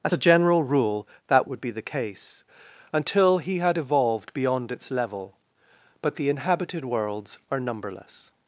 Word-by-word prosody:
As 175 Hz, -, +2 dB
a -, -, +4 dB
general 170 Hz, -1 st, +6 dB
rule 115 Hz, -7 st, 0 dB, 0.2 s
that 130 Hz, 0 st, +5 dB
would 130 Hz, -, -8 dB
be 125 Hz, -, -4 dB
the 110 Hz, -1 st, -8 dB
case, 100 Hz, -4 st, -7 dB, 0.5 s
until 185 Hz, +4 st, +4 dB
he 180 Hz, +2 st, -3 dB
had 175 Hz, -1 st, +2 dB
evolved 130 Hz, -8 st, 0 dB
beyond 130 Hz, -3 st, -1 dB
its 125 Hz, -, -9 dB
level; 100 Hz, -7 st, -4 dB, 0.7 s
but -, -, -2 dB
the 145 Hz, -, -2 dB
inhabited 170 Hz, +1 st, -1 dB
worlds 105 Hz, -4 st, -4 dB
are 135 Hz, -1 st, -1 dB
numberless. 105 Hz, -6 st, -9 dB
130 Hz, 155 wpm, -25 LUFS, 110-170 Hz, 0.7 s, general